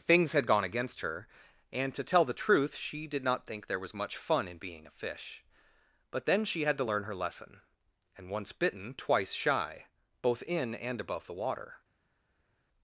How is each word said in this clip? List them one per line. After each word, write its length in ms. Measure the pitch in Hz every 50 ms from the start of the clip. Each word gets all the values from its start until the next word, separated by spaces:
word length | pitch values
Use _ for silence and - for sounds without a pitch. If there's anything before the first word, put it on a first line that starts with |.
Things 320 | _ - 170 175 175 147 -
had 140 | 151 123
gone 180 | 113 110 104 98
against 380 | 90 95 120 123 127 - -
her, 260 | - 82 80 90 110 _ - - - - _ _ _ _
and 200 | - 127 135 135 131
to 100 | - 131
tell 200 | - - 175 160
the 80 | 123
truth 440 | 120 - - - - 135 139 143 -
she 300 | - - - - 151 156
did 180 | 147 147 139 131
not 220 | 131 127 - -
think 200 | - 110 104 101
there 120 | - 101 95
was 140 | 95 87
much 240 | - 101 101 - -
fun 300 | - - - 160 139 107
in 120 | 90 87 85
being 280 | - 92 85 78 78
a 40 | 76
fish; 540 | _ - - 90 78 - - - - - _ _ _ _ _ _ _ _ _ _ _ _ _ _
but 140 | - 131 -
then 200 | - 175 214 220
she 180 | - - 170
had 140 | 147 151 143
to 80 | 135
learn 220 | 127 113 104 104 101
her 100 | 104 101
lesson, 480 | 90 90 85 - - - - - - _ _ _ _ _ _ _ _ _ _ _ -
and 120 | 92 90
once 220 | 98 107 104 -
bitten, 400 | - _ 170 180 - 101 95 113
twice 400 | 135 - - - 135 110 98 -
shy, 540 | - - - 151 139 117 80 78 78 - - _ _ _ _ _ _ _
both 220 | - 127 120 -
in 320 | - - 175 170 131 117 110
and 260 | - - 123 127 110
above 260 | 101 - 90 82 -
the 80 | - 87
water. 440 | 90 107 131 110 - - - - - _ _ _ _ _ _ _ _ _ _ _ _ _ _ _ _ _ _ _ _